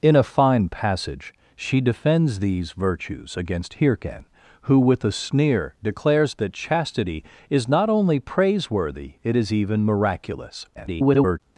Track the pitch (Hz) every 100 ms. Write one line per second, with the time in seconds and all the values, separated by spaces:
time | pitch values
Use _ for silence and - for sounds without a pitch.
0 | 156 151 120 - 135 123 90 - 107 92
1 | - 69 - _ _ - - 131 123 113
2 | 151 165 156 101 98 90 82 - 95 85
3 | - - - - 87 87 - - 147 110
4 | - - - _ _ _ - 135 127 123
5 | 107 - - 139 151 113 71 _ 107 -
6 | 151 151 151 - 101 - - 165 156 -
7 | 92 80 - - _ 143 117 156 214 214
8 | 190 147 - - 190 202 - 104 78 69
9 | 71 - 113 117 101 107 101 107 107 104
10 | 101 92 - 71 - - - - 98 85
11 | 139 135 131 87 _